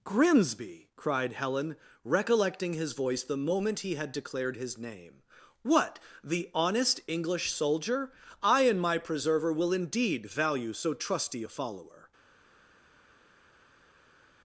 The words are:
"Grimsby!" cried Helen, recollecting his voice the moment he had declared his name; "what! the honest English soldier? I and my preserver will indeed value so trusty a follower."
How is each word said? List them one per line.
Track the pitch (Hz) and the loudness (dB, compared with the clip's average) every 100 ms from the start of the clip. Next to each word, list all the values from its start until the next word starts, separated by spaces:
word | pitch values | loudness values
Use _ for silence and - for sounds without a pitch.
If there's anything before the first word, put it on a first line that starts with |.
"Grimsby!" | - 202 339 302 151 104 104 85 - | 0 4 6 6 4 -2 -12 -14 -20
cried | - 156 135 127 | -6 -2 0 -2
Helen, | - 135 135 156 147 - - | -2 -2 -2 -4 -8 -18 -16
recollecting | 113 175 208 233 190 185 180 | 0 0 4 4 2 0 -4
his | 160 160 | -4 -6
voice | 131 131 127 | -2 -2 -2
the | - 139 | -2 -2
moment | 143 196 208 214 | 0 0 0 -2
he | 190 | -4
had | 147 151 | -4 -4
declared | 139 - 135 131 120 | -6 -6 -4 -4 -4
his | 127 | -8
name; | 107 117 98 85 67 _ - - _ | -8 -10 -12 -18 -20 _ -20 -20 _
"what! | 233 311 - - - - | 2 2 2 -8 -20 -18
the | 139 175 - | -6 -4 -2
honest | 160 170 214 254 - | 0 2 2 0 -2
English | - 165 165 175 - | -2 -4 -2 -2 -2
soldier? | - 147 160 165 254 262 - - - | 0 0 0 0 -2 -4 -12 -20 -2
I | 202 262 | 2 6
and | 254 196 | 6 4
my | 170 170 | 2 0
preserver | - 156 156 160 165 | -2 -2 2 2 2
will | 156 175 | 0 2
indeed | 185 170 226 240 131 | 0 0 0 0 0
value | 104 - 156 139 113 | -4 -2 0 0 -4
so | 107 165 | -2 -2
trusty | 156 - 175 - 120 | -2 -2 -2 -2 -6
a | 110 | -8
follower." | - 127 95 82 - - _ _ _ _ _ - _ _ - _ - _ _ _ _ _ _ _ _ _ _ _ _ | -6 -6 -6 -14 -20 -20 _ _ _ _ _ -20 _ _ -20 _ -20 _ _ _ _ _ _ _ _ _ _ _ _